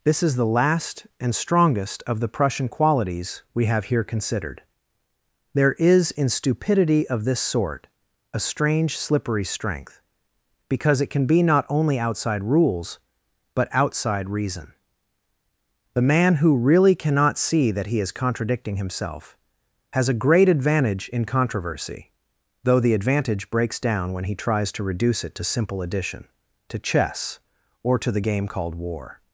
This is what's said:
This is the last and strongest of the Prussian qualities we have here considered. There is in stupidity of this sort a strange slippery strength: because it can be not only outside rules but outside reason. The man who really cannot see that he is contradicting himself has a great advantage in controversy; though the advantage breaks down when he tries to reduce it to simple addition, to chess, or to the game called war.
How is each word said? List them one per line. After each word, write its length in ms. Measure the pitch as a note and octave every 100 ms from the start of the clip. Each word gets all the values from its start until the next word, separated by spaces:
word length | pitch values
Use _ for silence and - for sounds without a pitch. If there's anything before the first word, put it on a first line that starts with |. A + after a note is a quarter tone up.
This 200 | D3+ D#3
is 120 | E3+
the 120 | B2+ A2+
last 580 | A2+ C#3 D#3+ - - - _
and 160 | B2
strongest 640 | A2+ - F3 E3+ G#2+ G2 - -
of 140 | A2
the 60 | A#2
Prussian 400 | - C#3 - B2+
qualities 760 | - D#3 C#3 F#2 F2 F2+ - _
we 120 | A#2+
have 200 | A2+ A2
here 180 | - A#2+
considered. 600 | G#2+ A2+ - A2 D#2+ B1 _ _ _ _ _ _ _ _ _
There 200 | C#3 C#3
is 360 | - E3+ F#3 E3
in 160 | - C3+
stupidity 800 | - C#3 A#2+ - G3 D#3+ D#3 -
of 160 | A#2+
this 160 | A2 B2+
sort 460 | - B2 F2+ C#2 _ _ _ _ _
a 60 | A2
strange 580 | - - D3+ D#3 D#3+ -
slippery 460 | - D3 B2+ G#2+
strength: 580 | F#2 - G#2+ D2+ C2+ - _ _ _ _ _ _ _
because 340 | C3+ D3+ C3+
it 100 | C#3+
can 160 | C#3+ C3
be 160 | E3
not 240 | E3+ D3 -
only 300 | D3+ D#3 C3
outside 440 | A#2 A2 A#2+ G#2
rules 540 | G2+ D3+ D3+ F2 E2+ - _ _ _ _ _
but 140 | - B2
outside 560 | C3 C#3+ - A#2+ G2+ F#2+
reason. 460 | G#2 G2+ F2+ - _ _ _ _ _ _ _ _ _ _ _ _
The 160 | B2+ B2+
man 260 | D#3 F3+
who 220 | D#3 D#3+ C3+
really 380 | B2 F3 F#3+
cannot 420 | F#3 D#3 C#3+ D3 -
see 320 | - D#3+ B2
that 180 | G2 G2+
he 120 | A2+
is 120 | F#2+
contradicting 680 | - B2+ B2 A2 B2 - G2
himself 600 | F#2+ - F2+ D2+ - _ _ _ _ _ _
has 160 | C3+ B2+
a 80 | A#2
great 320 | B2+ E3+ F#3+
advantage 600 | D#3 C3 D#3 B2 F#2+ -
in 160 | A#2+
controversy; 840 | A2 C3 B2 G#2+ E2+ D#2 - - - _ _ _ _ _
though 160 | B2 B2+
the 160 | A#2+
advantage 560 | G#2+ G#2 C#3+ C3+ G2+ -
breaks 280 | A#2 A#2 -
down 340 | A#2 G#2 F2+
when 100 | F#2
he 100 | F#2
tries 380 | G2+ - G#2+ G#2
to 120 | -
reduce 400 | G2 F#2 A#2+ A2+
it 120 | D#2+
to 80 | -
simple 360 | A2 B2+ G#2+ G2
addition, 480 | F2 G2 F2 - - _ _ _ _
to 100 | A2
chess, 580 | - - D#2+ - - - _ _ _ _
or 160 | B2 B2
to 120 | B2+
the 100 | G#2+
game 280 | G#2 G#2 G2
called 280 | - E2+ E2
war. 440 | F2 D#2+ A#1+ - _